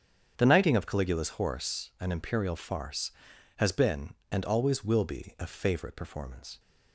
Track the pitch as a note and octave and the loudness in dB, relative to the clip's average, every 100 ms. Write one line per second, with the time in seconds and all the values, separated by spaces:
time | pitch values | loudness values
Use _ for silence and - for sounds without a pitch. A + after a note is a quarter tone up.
0 | _ _ _ - B2 E3+ G3 A2+ - G2+ | _ _ _ 2 6 8 6 2 2 0
1 | F#2 E2 D#2 - F2+ B1 - - - _ | 2 0 -2 -2 -4 -2 -6 -8 -10 _
2 | F#2 E2+ - A#2 F#2+ E2+ - F2 C#2+ - | -4 -4 -2 -2 -2 -4 -6 -6 -6 -8
3 | - - - - _ - G2+ - B2 D2 | -8 -12 -20 -20 _ 0 0 4 2 2
4 | D2+ - _ G2 - A2+ C3+ C3+ G2+ A2+ | -8 -14 _ -4 0 2 2 0 2 2
5 | F2+ C2 - - F2 - G2+ E2+ - - | 2 -4 -10 -8 -10 -2 0 0 -4 -10
6 | D#2 D2+ C2+ B1+ C2 - _ _ _ | -10 -8 -10 -12 -16 -18 _ _ _